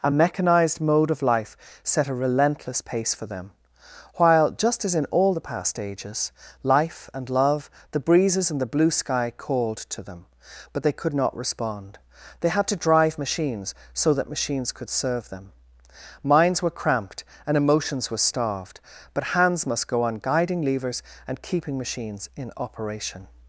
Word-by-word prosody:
A 140 - +3
mechanized 170 +2 +4
mode 155 0 +3
of 150 -2 -2
life 115 -4 +1 0.3
set 145 - +2
a 135 - -4
relentless 130 +1 +1
pace 115 -2 -2
for - - -10
them, 95 -2 -10 0.6
while, 165 -3 +6
just 230 0 0
as 190 - +1
in 155 -4 +1
all 190 +6 +3
the 165 - -4
past 115 -1 -3
ages, 100 0 -5 0.3
life 145 +5 +1
and 130 -1 -8
love, 140 +3 +2 0.2
the 150 - 0
breezes 180 +3 +4
and 145 -3 -3
the 130 - -1
blue 155 +7 +3
sky 125 -5 0
called 120 -6 -2
to - - -7
them; 90 -3 -15 0.4
but - - -5
they 150 -2 +3
could 165 0 -4
not 135 - 0
respond. 110 -4 -5 0.4
They 170 - +2
had 200 +4 +1
to 205 - +1
drive 160 -2 +4
machines 140 - -3 0.2
so 60 - +3
that 140 - -3
machines 140 -4 -2
could - - -12
serve 125 -4 -1
them. 95 +1 -14 0.7
Minds 170 +6 +5
were 170 -2 -1
cramped 105 -7 -1 0.2
and 150 0 +2
emotions 145 -3 +2
were 115 - -4
starved, 105 -4 0 0.3
but - - -3
hands 180 -1 +4
must 115 - -1
go 120 -2 0
on 115 -2 -2
guiding 170 - 0
levers 135 -3 -2 0.2
and 130 0 -8
keeping 160 -7 -4
machines 110 -5 -6
in - - -9
operation. 105 -3 -7
140 Hz, 170 wpm, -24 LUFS, 115-160 Hz, 0.7 s, while